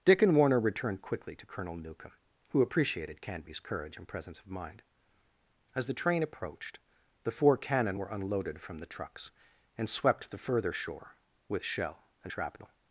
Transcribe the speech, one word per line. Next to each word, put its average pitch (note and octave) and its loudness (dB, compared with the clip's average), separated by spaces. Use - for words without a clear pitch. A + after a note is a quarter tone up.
Dick F#3+ 8
and F#3 8
Warner C#3 8
returned G#2+ 0
quickly - -6
to - -18
Colonel F2 -8
Newcomb, D#2+ -12
who C3+ 6
appreciated E2 0
Canby's D#2+ -10
courage D2+ -6
and - -16
presence - -10
of - -20
mind. F#2 -10
As C3 -2
the C3 -4
train E3+ 0
approached - -8
the A2+ 0
four D3 6
cannon A2+ 0
were G2 -6
unloaded G2 -4
from E2 -12
the D#2 -10
trucks, - -12
and A2+ -4
swept - 2
the - -10
further A2+ 0
shore - -10
with G2+ -4
shell - -4
and F#2 -10
shrapnel. - -8